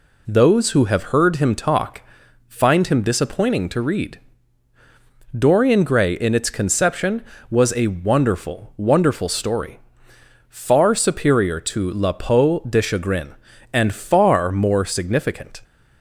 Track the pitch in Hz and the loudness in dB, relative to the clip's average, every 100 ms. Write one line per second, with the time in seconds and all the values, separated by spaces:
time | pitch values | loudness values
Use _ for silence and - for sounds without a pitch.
0 | _ _ - 107 131 226 226 147 110 98 | _ _ -2 4 6 4 2 0 2 0
1 | - 139 175 160 139 104 - 151 110 - | 0 0 0 0 -2 -2 -2 -2 -4 -12
2 | - - _ _ _ - 123 165 180 135 | -20 -20 _ _ _ 0 2 2 2 0
3 | 104 120 135 - 226 180 90 120 120 196 | 0 -2 -4 -2 -2 -2 -4 -4 -4 -4
4 | - - _ _ _ _ _ _ _ _ | -6 -12 _ _ _ _ _ _ _ _
5 | _ _ - 120 131 190 262 220 147 127 | _ _ -14 0 2 4 4 2 2 2
6 | 92 90 117 117 117 - 98 - 175 - | 0 0 0 0 -2 -4 -2 0 0 0
7 | 185 226 - - - 117 123 120 113 90 | -4 -4 -10 -20 -2 2 2 2 -2 -2
8 | 92 135 127 90 - 90 - - 104 156 | 0 2 2 -2 -6 -12 -16 -6 0 2
9 | 160 - 90 - 107 113 - - _ _ | 2 0 -6 -4 -4 -6 -6 -14 _ _
10 | - - - _ _ - - 127 190 220 | -20 -20 -20 _ _ -18 2 4 4 2
11 | - - 147 127 92 80 - 113 92 101 | -2 0 2 2 0 -4 -6 -4 -4 -2
12 | 95 - - 120 147 170 120 110 - 101 | -2 -2 0 2 2 -2 -2 -2 0 -4
13 | 92 92 71 - _ - - 123 110 - | -2 -4 -6 -18 _ -20 -6 -2 -2 -4
14 | - 180 208 110 87 98 101 101 92 - | 0 4 4 4 0 0 2 2 0 -4
15 | 87 127 - - - - - _ _ _ | -2 -2 -2 -8 -16 -18 -20 _ _ _